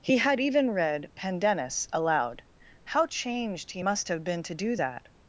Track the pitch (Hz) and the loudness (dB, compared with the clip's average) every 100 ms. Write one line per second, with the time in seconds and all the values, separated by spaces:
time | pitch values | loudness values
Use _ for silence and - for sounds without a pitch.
0 | - 254 254 269 277 277 262 190 160 151 | 4 4 4 2 4 4 2 2 0 0
1 | 147 - 190 180 202 185 131 - - 165 | -6 -8 -4 2 2 2 -2 -6 -2 0
2 | 165 156 120 120 - _ - - - 294 | 2 2 0 -6 -18 _ -20 -20 -2 0
3 | 320 - 247 240 226 180 - 185 180 202 | 2 0 -4 -2 -4 -6 -8 -4 -2 0
4 | - 165 160 175 165 160 208 233 135 123 | -2 -2 -2 -4 -4 -4 -2 0 -2 -4
5 | - - | -16 -20